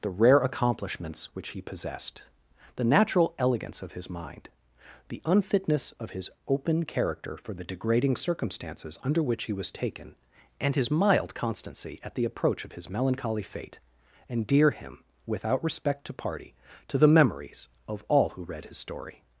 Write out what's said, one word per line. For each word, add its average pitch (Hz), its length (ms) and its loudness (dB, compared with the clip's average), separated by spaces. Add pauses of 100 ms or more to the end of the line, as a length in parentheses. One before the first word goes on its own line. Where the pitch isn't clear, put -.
The 104 80 -2
rare 117 300 8
accomplishments 120 960 -2
which 92 140 -8
he 95 120 -8
possessed, - 600 -8 (520)
the 127 80 -2
natural 165 540 4
elegance 120 460 -2
of 87 100 -12
his 90 160 -10
mind, 82 400 -10 (600)
the - 160 -8
unfitness 185 680 2
of - 180 -8
his - 200 -4 (160)
open 156 380 0
character 85 520 -2
for - 160 -10
the 85 100 -8
degrading 117 520 2
circumstances - 880 -4
under 151 180 2
which 120 220 0
he 107 100 -4
was 95 160 -2
taken, - 460 -6 (440)
and 139 160 0
his 139 140 2
mild 156 460 2
constancy - 680 -4
at - 140 -10
the 120 100 0
approach 113 400 -2
of - 60 -14
his - 180 -10
melancholy 113 540 -2
fate, - 360 -12 (480)
endear 139 440 4
him, - 320 -14 (240)
without 110 360 -2
respect 147 420 -2
to - 80 -8
party, - 420 -6 (320)
to - 100 -2
the 147 100 8
memories 113 600 4 (200)
of 107 200 -6
all 143 220 4
who 92 140 -10
read 78 220 -8
his - 140 -8
story. - 420 -8 (180)